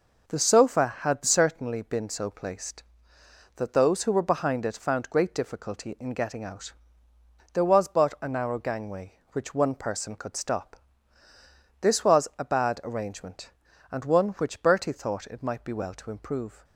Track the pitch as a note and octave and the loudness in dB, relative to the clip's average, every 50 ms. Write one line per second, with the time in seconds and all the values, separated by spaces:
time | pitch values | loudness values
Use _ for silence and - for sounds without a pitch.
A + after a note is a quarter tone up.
0 | _ _ _ _ _ _ - D3+ - - - A#3 C4 B3+ - E3 C3+ A#2+ - - | _ _ _ _ _ _ -4 -2 2 6 8 8 6 6 4 0 0 0 -2 -4
1 | - D3 C#3+ - - - - F3+ E3 D#3+ D#3+ - C3 A#2+ A#2 A2+ G#2+ _ - A2+ | -2 -2 -2 0 0 0 4 4 4 2 2 -4 -6 -6 -6 -6 -6 _ -4 -4
2 | A2 G#2 - - G#2 G2+ _ - - G2 F#2 - - - - - _ _ _ _ | -4 -6 -6 -6 -6 -6 _ -8 -8 -8 -8 -8 -12 -14 -14 -16 _ _ _ _
3 | _ _ _ _ - - - - - _ _ - B2 A#2+ - C#3 C3 D3 F#3 - | _ _ _ _ -20 -20 -20 -20 -20 _ _ -8 -8 0 4 4 6 6 4 2
4 | - A#3 G3+ G3 F3 - E3+ - - D3 C3 B2 A2+ A2+ A2 - - C#3+ C3+ B2+ | 0 2 2 2 2 2 -2 0 0 -2 -2 0 -2 -4 -6 -4 -4 -2 -2 -2
5 | A#2+ - - D3+ F3 F3+ _ - B2+ - - - - G#2+ G2+ - - A2+ - _ | -4 0 0 0 0 2 _ -4 -4 -4 -8 -12 -10 -10 -10 -8 -10 -12 -12 _
6 | B2+ B2+ A#2+ B2 A#2+ A2 - A2+ G#2+ G2 F#2+ G2+ - - - _ _ _ _ _ | -8 -8 -4 -4 -4 -4 -6 -10 -10 -12 -12 -14 -16 -18 -18 _ _ _ _ _
7 | _ _ _ _ _ _ _ _ _ _ _ F3 F3 F3 F#3+ G3 F#3 - _ E3 | _ _ _ _ _ _ _ _ _ _ _ 0 4 6 6 6 6 4 _ 2
8 | D3+ D3 - _ - C#3 C3 B2+ B2 A#2+ A#2+ A#2 - B2+ A2+ A2 G#2+ G#2 G2 F#2+ | 2 2 2 _ -8 -4 -4 -2 -2 -2 -4 -4 -4 -4 -4 -4 -6 -8 -10 -10
9 | F#2 F#2+ _ _ _ _ _ C#3 C3 - - C#3 C#3+ C3+ C3 _ - A#2 G#2 - | -12 -14 _ _ _ _ _ -8 -8 -4 0 2 2 2 0 _ -6 -6 -6 -6
10 | - G#2+ G#2+ _ - G#2+ - - - - B2 F2+ - _ - _ _ _ _ _ | -8 -10 -12 _ -12 -10 -10 -8 -4 -2 -4 -4 -4 _ -20 _ _ _ _ _
11 | _ _ _ _ _ - _ - - _ _ _ _ _ _ _ - G3+ A3+ - | _ _ _ _ _ -20 _ -20 -20 _ _ _ _ _ _ _ 0 2 2 4
12 | - G#3+ E3 D3+ C#3+ - _ - C#3+ _ C#3 C3 B2 A#2+ A#2 - - A#2 A#2 A2+ | 4 6 6 6 4 0 _ -12 -4 _ 0 2 2 0 -2 -4 -8 -8 -6 -6
13 | G#2+ G2+ G2 - - F#2 F#2 - - - _ _ _ _ _ _ _ _ - C3+ | -6 -6 -10 -12 -16 -16 -16 -16 -20 -20 _ _ _ _ _ _ _ _ -10 -8
14 | B2+ C#3 D#3 E3+ F#3+ G#3 G3 - D#3+ C3+ - - - E3 F3+ F#3 - E3+ C#3 - | -2 4 4 4 4 2 -2 -4 -4 -4 -4 0 4 4 4 4 2 -6 -8 -4
15 | - A2+ G2+ F#2+ - - - A#2 B2+ B2+ A#2+ A#2 _ A#2+ A#2 G#2+ G2 F#2 F#2+ - | -4 -4 -4 -4 -8 -14 -14 -8 -6 -6 -6 -6 _ -8 -6 -6 -6 -6 -8 -12
16 | - A#2 G#2+ G2+ - - D3 C3 A#2 G#2+ - _ _ _ _ | -12 -12 -12 -12 -8 -8 -6 -6 -6 -8 -14 _ _ _ _